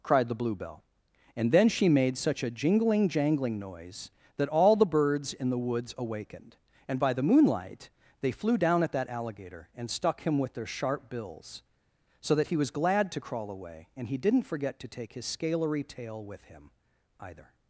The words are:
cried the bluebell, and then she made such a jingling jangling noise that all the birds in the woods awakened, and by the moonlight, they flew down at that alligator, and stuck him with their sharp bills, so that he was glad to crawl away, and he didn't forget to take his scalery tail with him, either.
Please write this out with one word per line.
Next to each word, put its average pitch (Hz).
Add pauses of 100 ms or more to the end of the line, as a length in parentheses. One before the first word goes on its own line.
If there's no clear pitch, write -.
cried 131
the 117
bluebell, 92 (520)
and 117
then 202
she 196
made 131
such -
a 120
jingling 208
jangling 143
noise 90 (260)
that 143
all 180
the 208
birds 147
in 127
the 127
woods 120
awakened, 113 (300)
and 131
by 135
the 127
moonlight, 143 (320)
they 131
flew 226
down 170
at 156
that 131
alligator, 104
and 120
stuck -
him 156
with 135
their 113
sharp -
bills, 104 (580)
so -
that 147
he 175
was 147
glad 185
to 147
crawl 107
away, 85
and 123
he 135
didn't 214
forget 139
to 123
take 117
his 120
scalery 160
tail 110
with 101
him, 73 (480)
either. 87 (180)